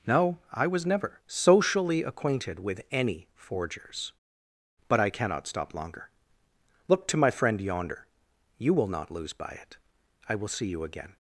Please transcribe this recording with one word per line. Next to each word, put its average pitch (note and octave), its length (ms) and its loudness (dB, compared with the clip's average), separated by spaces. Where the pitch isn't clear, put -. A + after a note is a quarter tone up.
"No, E3+ 320 2
I B2+ 160 0
was F3 180 -2
never G3 420 -2
socially F3+ 760 6
acquainted C3+ 560 -4
with G2 220 -4
any B2 440 -2
forgers. - 760 -8
But A#2 120 4
I G#2 100 2
cannot F#2+ 380 -4
stop - 260 -6
longer. D#2+ 360 -10
Look F#3 220 2
to - 80 0
my C#3+ 140 6
friend A2+ 280 0
yonder. F2+ 480 -6
You C3 160 0
will C3 140 2
not E2 240 -6
lose E2 220 -8
by - 280 -12
it. - 160 -20
I A2 80 -2
will G#2 120 -6
see - 200 -6
you E2+ 160 -4
again." - 320 -12